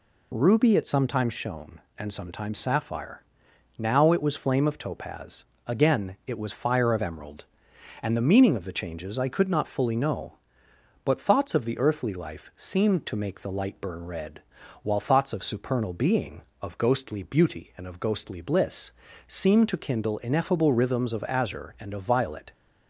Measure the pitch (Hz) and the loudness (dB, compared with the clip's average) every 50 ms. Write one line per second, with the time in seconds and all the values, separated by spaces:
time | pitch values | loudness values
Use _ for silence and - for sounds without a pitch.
0 | _ _ _ _ _ _ - 113 127 180 214 220 - 233 214 165 - - - 139 | _ _ _ _ _ _ -2 2 4 4 6 6 6 4 4 4 2 2 2 2
1 | 135 123 - 131 123 120 - - - 104 85 78 76 - 85 - _ _ _ - | 2 2 0 0 0 0 -4 -4 -8 -8 -8 -8 -12 -16 -18 -20 _ _ _ -8
2 | 107 104 101 - 87 90 82 - 104 104 107 - - 127 127 147 - - 82 73 | -6 -4 -4 -4 -6 -10 -10 -8 -6 -2 2 2 2 2 2 0 -2 -4 -10 -10
3 | - - - - _ _ _ _ _ _ _ _ _ _ _ - 110 110 120 139 | -8 -10 -14 -18 _ _ _ _ _ _ _ _ _ _ _ -4 -2 2 4 6
4 | 151 160 170 - 147 147 139 - - 139 131 135 147 151 - - - 98 87 - | 6 6 4 4 0 -2 -2 -2 -2 0 2 2 2 0 -2 -4 -10 -10 -8 -8
5 | - 85 87 82 71 - - - - _ _ _ _ - 120 110 147 160 151 113 | -10 -12 -10 -12 -10 -10 -10 -10 -10 _ _ _ _ -8 0 2 4 4 4 2
6 | 98 92 98 _ _ - 120 101 107 104 - - - 120 123 127 123 117 117 104 | 0 -6 -8 _ _ -10 -6 -6 -6 -8 -8 -4 -2 0 2 2 4 2 2 0
7 | 107 87 82 78 73 73 73 76 - _ _ _ _ _ _ - - - - - | 0 -4 -6 -8 -12 -14 -14 -16 -20 _ _ _ _ _ _ -20 -20 -20 -16 -8
8 | - 117 113 117 117 139 190 254 262 214 135 101 82 92 - - - 85 80 85 | -4 -2 0 2 4 6 6 8 6 6 4 0 -4 -6 -6 -6 -6 -6 -8 -8
9 | 90 95 107 127 127 135 - - 190 190 185 160 139 - - - 131 117 113 113 | -8 -6 -4 -4 -4 -4 0 0 0 2 2 -2 -2 -2 -2 -2 0 0 0 0
10 | 135 156 127 82 - - _ _ _ _ _ _ _ _ _ _ _ _ _ _ | 0 0 -2 -4 -6 -12 _ _ _ _ _ _ _ _ _ _ _ _ _ _
11 | _ 135 131 - - - 208 277 277 - - 147 113 117 117 - 127 151 151 - | _ -2 -2 0 2 2 4 4 2 0 0 0 0 -2 -2 0 0 0 0 0
12 | - 110 92 90 82 78 78 78 - - _ - - - - 185 208 214 196 165 | -4 -6 -4 -6 -8 -10 -12 -14 -16 -20 _ -4 -2 0 2 2 4 4 2 0
13 | - - - 107 104 101 90 - - 101 95 98 98 98 - _ - 95 85 85 | -2 -4 -4 -4 -4 -4 -6 -8 -8 -6 -4 -2 -4 -4 -6 _ -8 -8 -8 -8
14 | 85 87 87 82 78 76 76 - _ _ _ - - - - - _ 107 104 104 | -10 -8 -8 -8 -8 -10 -14 -18 _ _ _ -20 -20 -20 -20 -10 _ -2 -2 -2
15 | - - 135 135 135 - - 95 - - 107 98 - - 131 127 110 92 90 87 | 2 4 4 4 4 0 -6 0 0 0 -2 -2 -4 -2 -2 -2 -2 -4 -2 -2
16 | 127 175 226 175 82 73 76 - - _ _ _ - 92 - - 117 117 135 131 | 0 0 0 0 -2 -6 -12 -16 -18 _ _ _ -10 -10 -4 0 2 2 2 2
17 | - - 107 101 90 - - 147 170 - - 82 - - _ - 92 90 90 90 | 0 -6 -8 -8 -8 0 4 4 4 4 2 -8 -14 -14 _ -12 -12 -12 -8 -4
18 | - 110 107 - - - 98 87 80 - 151 190 165 - - - - - _ _ | -2 -2 -2 -2 -4 -6 -10 -10 -4 0 0 0 0 0 -2 -4 -4 -6 _ _
19 | - - - - _ - - - - 190 202 226 226 214 - - - - 127 113 | -20 -20 -20 -20 _ 0 2 4 6 6 6 6 4 4 0 -6 -2 -2 -2 -2
20 | 104 110 107 - - 117 135 160 165 - 185 160 165 151 127 113 123 123 127 120 | 0 -2 -4 -4 -2 0 0 0 2 0 0 2 4 4 4 4 2 2 2 -2
21 | 123 117 113 104 - - 131 127 127 107 - 73 69 - - - - 104 98 101 | 0 -2 -4 -6 -4 -4 -2 -2 -2 -2 -4 -10 -12 -14 -14 -14 -12 -10 -10 -8
22 | 95 107 123 127 117 78 78 80 - - _ _ _ _ _ _ _ | 0 0 2 2 0 -2 -6 -12 -14 -18 _ _ _ _ _ _ _